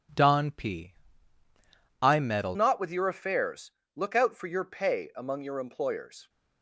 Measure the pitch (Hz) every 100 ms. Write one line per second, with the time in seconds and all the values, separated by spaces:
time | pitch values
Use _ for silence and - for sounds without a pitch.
0 | _ - 143 143 147 - 110 87 87 -
1 | - - _ _ _ _ _ _ _ _
2 | 131 151 127 104 98 95 233 220 180 180
3 | 190 175 190 175 95 76 - _ _ -
4 | 202 233 254 - 180 180 185 - 196 113
5 | 80 113 131 143 139 139 127 - 139 92
6 | 62 - - _ _ _